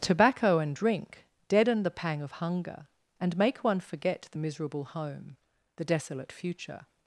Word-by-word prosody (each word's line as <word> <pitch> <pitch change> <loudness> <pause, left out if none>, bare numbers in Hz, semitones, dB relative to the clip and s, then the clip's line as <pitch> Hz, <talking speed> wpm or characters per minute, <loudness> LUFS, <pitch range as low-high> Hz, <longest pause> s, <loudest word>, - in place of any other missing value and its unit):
Tobacco 210 -1 +6
and 150 -3 -1
drink 215 +4 -1 0.2
deaden 215 +2 +6
the 175 - +1
pang 160 -3 -4
of 140 - -9
hunger, 170 -3 -5 0.3
and 180 -1 -1
make 215 +8 +2
one 210 -5 +3
forget 175 +1 -4
the - - -8
miserable 150 -1 -5
home, 145 -2 -9 0.4
the 165 - -6
desolate 145 -5 -2
future. 180 0 -9
170 Hz, 155 wpm, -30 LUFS, 150-195 Hz, 0.4 s, Tobacco